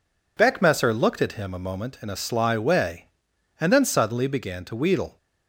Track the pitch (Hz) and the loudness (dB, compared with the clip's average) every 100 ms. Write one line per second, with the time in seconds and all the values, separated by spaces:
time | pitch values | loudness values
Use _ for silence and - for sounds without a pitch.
0 | _ _ _ - 226 - 170 139 127 110 | _ _ _ 2 2 4 2 4 2 2
1 | 143 - 131 - 98 90 92 95 120 - | 0 0 -4 -2 -8 -6 -6 -6 -8 -10
2 | 107 95 - 117 113 113 117 175 90 85 | -12 -8 -4 0 0 0 0 0 0 -6
3 | _ _ _ _ _ _ 165 269 262 - | _ _ _ _ _ _ 2 4 4 2
4 | 110 120 135 139 98 90 87 113 170 160 | 0 0 -2 -2 -6 -10 -8 -4 0 0
5 | 87 _ _ _ | -2 _ _ _